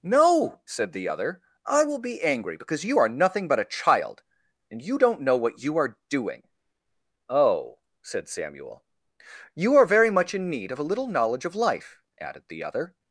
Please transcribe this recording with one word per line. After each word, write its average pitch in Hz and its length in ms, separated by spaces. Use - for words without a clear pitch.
"No," 302 600
said 98 280
the 92 160
other, 101 320
"I 294 180
will 294 160
be 240 220
angry 113 360
because 151 280
you 240 160
are 117 120
nothing 180 380
but 139 120
a 104 60
child, 85 580
and 113 120
you 233 180
don't 240 220
know 131 160
what 117 260
you 151 140
are 131 200
doing." 98 340
"Oh!" 98 500
said - 240
Samuel. 71 560
"You 220 200
are 269 100
very 214 260
much 180 240
in 185 140
need 113 220
of 127 80
a 147 40
little 220 240
knowledge 127 380
of 175 100
life," 202 460
added 73 300
the 80 140
other. 151 340